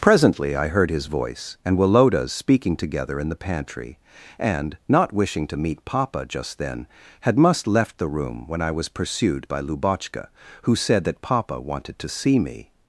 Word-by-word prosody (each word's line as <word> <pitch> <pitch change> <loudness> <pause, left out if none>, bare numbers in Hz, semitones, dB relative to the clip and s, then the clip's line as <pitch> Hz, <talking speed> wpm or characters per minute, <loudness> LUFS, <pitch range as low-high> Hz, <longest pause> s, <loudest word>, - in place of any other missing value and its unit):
Presently 70 0 +6
I 75 +2 0
heard 90 0 +3
his 75 -4 -2
voice 75 +1 -6
and 90 0 +2
Woloda's 120 +7 +5
speaking 100 - +2
together 70 - -4
in 75 - -4
the 80 - -4
pantry, 75 -9 -8 0.4
and, 75 +1 -2
not - - +5
wishing 100 -6 -1
to - - -7
meet 80 0 -4
Papa - - -3
just - - -7
then, 60 -4 -7 0.3
had - - +1
must 165 -6 +6
left 110 +1 +1
the 90 - -2
room 65 -5 -6
when 85 +3 -5
I 80 - 0
was 80 0 -3
pursued 70 -2 -2
by 70 - -4
Lubotshka, 80 +6 -3 0.4
who - - +4
said - - +2
that - - -3
Papa 60 - -1
wanted 70 +1 -8
to - - -7
see 135 -3 +3
me. 65 - -7
80 Hz, 180 wpm, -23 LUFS, 70-95 Hz, 0.4 s, Presently